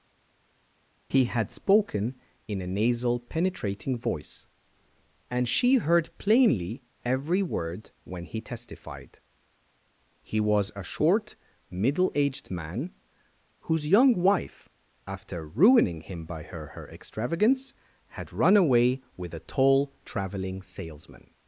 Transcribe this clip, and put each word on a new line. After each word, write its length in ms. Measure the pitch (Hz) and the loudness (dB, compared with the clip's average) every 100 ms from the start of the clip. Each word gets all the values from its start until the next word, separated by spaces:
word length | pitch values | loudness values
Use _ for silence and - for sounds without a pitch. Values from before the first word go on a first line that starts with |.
| _ _ _ _ _ _ _ _ _ _ _ | _ _ _ _ _ _ _ _ _ _ _
He 140 | 135 | 2
had 260 | 117 120 104 | 2 0 -2
spoken 640 | - - 208 202 104 107 131 _ _ - | -4 2 2 2 -2 -4 -6 _ _ -6
in 140 | 98 | -4
a 60 | 90 | -2
nasal, 520 | 95 117 117 123 123 | 0 2 2 0 -2
penetrating 800 | - 160 185 180 101 101 - 120 | -4 -2 -2 -2 -4 -2 -4 -2
voice 500 | 117 80 - - - _ _ _ _ _ _ _ _ | -2 -4 -6 -16 -18 _ _ _ _ _ _ _ _
and 160 | 123 | -2
she 300 | 127 - 247 262 | 0 2 2 2
heard 340 | 147 170 165 _ | 4 2 2 _
plainly 680 | - 240 247 104 87 120 _ _ | 2 4 6 2 -2 -8 _ _
every 380 | - 185 143 190 | -2 -2 0 0
word 480 | 180 104 82 92 - _ | 0 -2 -2 -6 -12 _
when 220 | - 90 | -10 -8
he 160 | 87 110 | -4 -6
testified. 760 | - 120 - - - 69 69 - _ _ _ _ _ _ _ _ _ _ | -6 -10 -10 -12 -10 -10 -12 -20 _ _ _ _ _ _ _ _ _ _
He 180 | - 107 | -4 -2
was 320 | 107 104 98 | 2 0 0
a 80 | - | -6
short 520 | 92 - 156 214 - - _ _ _ | -12 0 2 2 -2 -20 _ _ _
middle 400 | 90 113 156 180 | -2 0 0 -2
aged 380 | 147 143 139 - | 0 -2 -4 -8
man 400 | 87 78 95 180 _ _ _ _ _ _ _ | -6 -4 -6 -8 _ _ _ _ _ _ _
whose 260 | - 160 147 | -4 -2 4
young 340 | 196 269 190 | 4 4 4
wife, 480 | 180 185 71 - _ _ _ _ - | 2 2 -2 -12 _ _ _ _ -8
after 400 | 98 - 87 78 | -8 -6 -8 -6
ruining 540 | 95 208 262 104 82 | 4 6 6 2 -2
him 240 | - 87 | -6 -8
by 180 | 80 80 | -6 -8
her 300 | 76 82 78 | -6 -8 -8
her 120 | - 78 | -10 -12
extravagance, 840 | 85 - - 123 165 214 262 - _ _ _ _ | -14 -10 -6 -4 2 2 2 -2 _ _ _ _
had 220 | - 87 | -10 -8
run 240 | 90 143 | 0 4
away 460 | 208 165 120 123 131 _ - | 4 6 4 4 0 _ -10
with 160 | 87 | -8
a 60 | 80 | -8
tall 520 | - - 135 135 139 _ | -6 2 4 4 2 _
traveling 560 | - 110 98 98 95 92 | -6 -4 -4 -4 -4 -6
salesman. 680 | - - 82 76 - 67 - _ | -8 -10 -10 -10 -16 -18 -20 _